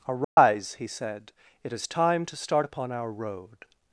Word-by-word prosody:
"Arise," 125 -6 +4
he 115 - -10
said; 105 -1 -9 0.3
"it 140 - -9
is 115 -4 -5
time 170 +1 +1
to 160 - -11
start 150 +1 0
upon 130 -3 -8
our 120 -2 -6
road." 105 -4 -11
120 Hz, 170 wpm, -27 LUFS, 105-150 Hz, 0.3 s, Arise